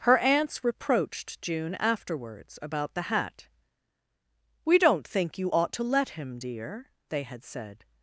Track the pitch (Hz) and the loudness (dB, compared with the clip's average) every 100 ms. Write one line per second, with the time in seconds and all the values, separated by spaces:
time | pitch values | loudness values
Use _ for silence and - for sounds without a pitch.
0 | - 247 262 285 302 - 240 - - 240 | 6 6 6 4 2 -2 -2 -2 2 2
1 | 151 - - - - 160 160 185 220 226 | 2 -6 -12 -10 -4 -4 -4 -2 0 0
2 | - 156 117 104 - - 151 151 147 - | -4 -8 -6 -12 -16 -12 -6 -4 -2 -4
3 | 180 220 98 - - _ _ _ _ _ | 0 0 0 -8 -20 _ _ _ _ _
4 | _ _ _ _ _ _ - 349 359 175 | _ _ _ _ _ _ 4 6 6 4
5 | - 202 170 - 185 165 170 - 240 262 | 0 -2 -2 -2 0 2 0 -2 0 0
6 | 277 165 135 123 127 117 117 214 262 _ | 0 -6 -8 -6 -6 -6 -8 -10 -14 _
7 | _ 151 127 123 - 139 107 101 _ _ | _ -6 -6 -12 -10 -10 -10 -14 _ _